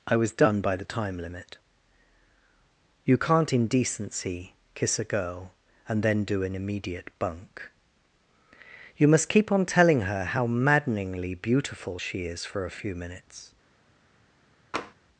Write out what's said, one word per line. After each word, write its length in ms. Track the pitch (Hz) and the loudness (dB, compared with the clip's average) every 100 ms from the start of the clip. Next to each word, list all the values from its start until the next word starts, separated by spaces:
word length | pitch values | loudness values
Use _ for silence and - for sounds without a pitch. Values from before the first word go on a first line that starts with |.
| - | 0
I 80 | |
was 160 | 117 113 | 2 2
done 300 | - 131 104 | 4 4 4
by 140 | 95 | 0
the 100 | 92 | -4
time 320 | 98 117 104 90 | -6 -6 -6 -6
limit. 400 | 85 87 - - _ _ _ _ _ _ _ _ _ _ _ _ _ _ | -10 -12 -16 -20 _ _ _ _ _ _ _ _ _ _ _ _ _ _
You 120 | - 127 | 2 2
can't 360 | - 165 156 | 4 2 4
in 140 | 127 113 | 2 2
decency 880 | 131 117 - 98 - 98 87 92 _ _ | 2 0 -4 -8 -6 -8 -8 -12 _ _
kiss 240 | - - - | -4 -2 -2
a 60 | |
girl 500 | 107 107 87 90 92 _ _ _ - | -2 -4 -4 -8 -14 _ _ _ -4
and 140 | 107 | 0
then 220 | 107 107 | 2 0
do 200 | 101 101 | 0 -2
an 120 | 95 | -2
immediate 560 | 95 98 101 95 87 - _ | -4 -6 -6 -6 -10 -12 _
bunk. 520 | 98 82 98 - - _ _ _ _ _ _ _ _ - - - - - | -6 -6 -16 -18 -18 _ _ _ _ _ _ _ _ -20 -20 -20 -20 4
You 120 | 147 | 6
must 200 | 156 - | 6 6
keep 220 | 214 208 | 4 4
on 160 | 196 180 | 0 2
telling 360 | 185 170 143 | 6 6 6
her 220 | 95 98 | 0 -4
how 220 | 92 131 120 | -2 -2 0
maddeningly 880 | 120 135 147 139 107 95 92 90 | 2 4 2 2 -2 -2 -6 -6
beautiful 640 | 90 110 127 - - - 90 | -6 0 0 0 -10 -10 -8
she 280 | - 101 | -8 -6
is 200 | 85 87 | -6 -8
for 200 | - 101 | -8 -6
a 60 | 90 | -6
few 240 | - 104 | -8 -8
minutes. 580 | 87 85 90 _ - - _ _ _ _ _ _ _ _ _ _ _ _ - - _ _ | -8 -10 -12 _ -20 -20 _ _ _ _ _ _ _ _ _ _ _ _ -8 -8 _ _